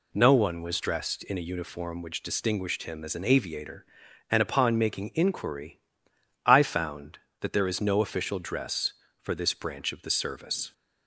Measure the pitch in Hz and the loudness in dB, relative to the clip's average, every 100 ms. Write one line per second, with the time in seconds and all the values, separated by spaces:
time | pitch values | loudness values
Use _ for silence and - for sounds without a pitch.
0 | _ 101 120 135 98 85 85 87 - 82 | _ 6 8 8 4 0 -4 -4 -2 -2
1 | - - - 95 85 90 85 - 85 85 | -4 -10 -6 -6 -4 -6 -6 -6 -6 -6
2 | 85 - - - 117 104 92 - - 78 | -8 -8 -6 -4 -2 -2 -2 -6 -6 -8
3 | 78 87 98 131 98 76 76 - _ - | -8 -6 4 4 4 -8 -10 -14 _ -20
4 | - - _ 113 104 - 123 113 110 - | -20 -20 _ 2 4 4 4 4 2 0
5 | 98 - 190 - 82 71 78 - _ _ | -4 0 0 0 -6 -6 -10 -16 _ _
6 | _ _ _ _ - 135 143 - 80 73 | _ _ _ _ 6 6 6 0 -4 -6
7 | 71 - _ _ 98 104 95 90 101 101 | -14 -18 _ _ -2 0 0 0 2 2
8 | 104 95 - 98 87 80 62 - - - | 0 -4 -4 -6 -4 -6 -6 -4 -6 -8
9 | _ _ - 82 87 - 82 71 - 76 | _ _ -6 -2 -2 -2 -6 -6 -8 -8
10 | 78 - 71 69 - - - _ _ _ | -4 -4 -4 -8 -8 -8 -8 _ _ _